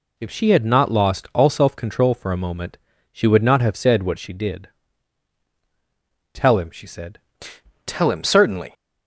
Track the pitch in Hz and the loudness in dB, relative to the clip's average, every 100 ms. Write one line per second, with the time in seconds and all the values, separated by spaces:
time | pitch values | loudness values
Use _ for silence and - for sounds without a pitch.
0 | _ _ 110 - 220 175 110 123 143 110 | _ _ -14 -2 2 2 4 2 2 0
1 | 98 95 - - 143 - 139 - 113 - | 0 -2 -6 2 2 4 0 0 -8 0
2 | 127 120 98 90 90 87 87 - _ _ | 0 0 -4 -4 -6 -8 -10 -12 _ _
3 | _ - 113 107 113 135 117 - 127 110 | _ -2 2 4 4 2 0 0 0 0
4 | 90 82 - 92 104 90 92 _ _ _ | -2 -8 -10 -8 -8 -8 -16 _ _ _
5 | _ _ _ _ _ _ _ _ _ _ | _ _ _ _ _ _ _ _ _ _
6 | _ _ _ - 131 107 82 - - - | _ _ _ -2 2 2 -2 -14 -18 -14
7 | 85 - _ _ - - _ _ - - | -16 -16 _ _ -20 -20 _ _ -14 -2
8 | 160 87 - 190 139 92 76 _ _ _ | -2 0 2 4 4 0 -10 _ _ _